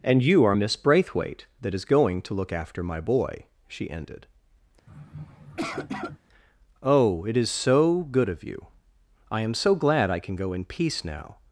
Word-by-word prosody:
"And 130 0 +4
you 180 +8 +6
are 100 -1 +4
Miss 105 +1 +1
Braithwaite, 165 +6 +1
that 100 -1 -5
is 95 0 -5
going 140 -11 +3
to 100 - -8
look 95 -2 -5
after 85 +2 -7
my 80 -2 -6
boy?" 80 - -2 0.2
she - - -10
ended. 80 -4 -13 2.6
"Oh, 120 -11 +3
it 115 +3 -1
is 115 -3 +2
so 160 +7 +3
good 130 - 0
of 85 -5 -7
you - - -12 0.7
I 110 - -2
am 110 +1 -3
so 195 - +3
glad 150 - +2
I 85 -2 -2
can 95 - -9
go 95 0 -5
in 90 0 -7
peace 165 - -3
now. 75 -3 -12
110 Hz, 165 wpm, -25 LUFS, 90-145 Hz, 2.6 s, you